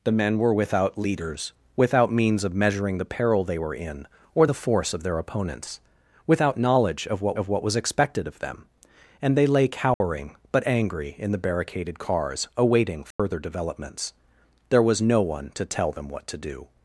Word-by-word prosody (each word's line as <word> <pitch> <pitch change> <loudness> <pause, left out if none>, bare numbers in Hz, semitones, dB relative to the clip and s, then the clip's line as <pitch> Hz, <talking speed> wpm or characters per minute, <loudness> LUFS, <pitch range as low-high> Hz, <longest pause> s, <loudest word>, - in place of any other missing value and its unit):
The - - +1
men 110 0 +2
were 115 0 +4
without 100 -2 +1
leaders, 90 -7 -4 0.2
without 125 -2 +5
means 110 -3 +2
of 95 -3 -3
measuring 100 -1 +1
the 95 - -4
peril 115 -5 +1
they 85 -2 -4
were 80 -1 -5
in 75 -4 -10 0.3
or 160 0 +7
the 145 - +1
force 110 -9 0
of 85 - -6
their 90 -3 -2
opponents, 85 - -6 0.4
without 150 -5 +4
knowledge 125 -2 +3
of 105 -2 -3
what 100 0 -1
of 105 -3 -4
what 100 0 -1
was 105 +1 0
expected 115 - +1
of - - -11
them; - - -9 0.6
and 135 0 +2
they 145 - +7
lay 140 -2 +5
cowering 85 - -1 0.2
but - - +2
angry 90 - -1
in 105 -1 -4
the 105 - 0
barricaded 90 -1 -4
cars, - - -2
awaiting 115 -11 +3
further - - -3
developments. - - -7 0.6
There 125 -2 +7
was 115 -2 +3
no 110 0 +4
one 75 -6 -5
to - - -4
tell - - -1
them 70 -1 -11
what 75 - -11
to - - -8
do. - - -11
105 Hz, 190 wpm, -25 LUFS, 85-120 Hz, 0.6 s, or